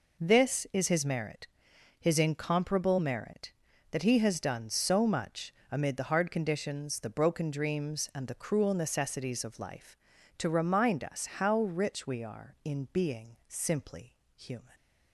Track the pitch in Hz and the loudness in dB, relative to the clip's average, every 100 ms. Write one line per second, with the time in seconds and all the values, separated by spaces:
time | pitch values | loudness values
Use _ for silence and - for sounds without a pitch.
0 | _ _ 165 233 262 - - 196 175 170 | _ _ 6 6 6 0 -2 0 2 2
1 | 143 127 107 - - _ _ _ - _ | 2 -2 -4 -12 -20 _ _ _ -20 _
2 | 170 156 156 151 - 170 180 196 185 185 | 2 4 2 0 0 0 2 2 4 2
3 | 151 117 - - - _ _ _ _ 160 | 2 -2 -6 -14 -18 _ _ _ _ 0
4 | 180 247 214 170 147 120 110 - - 190 | 4 4 4 2 -2 -4 -4 -4 2 2
5 | 226 156 104 - - _ - 131 143 131 | 2 0 -4 -12 -16 _ -6 -2 -2 -2
6 | 127 156 175 170 156 151 - 143 147 - | 0 0 0 -2 0 -2 -2 -6 -6 -6
7 | 110 143 160 165 165 143 151 151 147 151 | -6 2 2 2 -4 -2 -2 -2 -4 -4
8 | - 143 127 - - 208 202 190 156 - | -6 -6 -8 -10 -2 2 2 2 -2 -2
9 | 139 - 127 120 113 - 101 90 - - | -2 -4 -4 -4 -8 -10 -12 -12 -20 -20
10 | _ _ - - 170 165 170 190 240 156 | _ _ -20 -4 0 2 2 4 4 2
11 | - - - - 196 220 214 170 202 - | -4 -10 -10 -2 2 2 2 0 -2 -4
12 | - 123 110 110 110 _ 156 143 131 185 | -6 -6 -6 -12 -18 _ -6 -6 -2 0
13 | 170 117 113 117 _ - - 151 - 85 | 0 -4 -12 -20 _ -8 -2 -2 -2 -16
14 | 123 _ _ _ - 120 - - _ _ | -18 _ _ _ -12 -12 -12 -20 _ _
15 | _ | _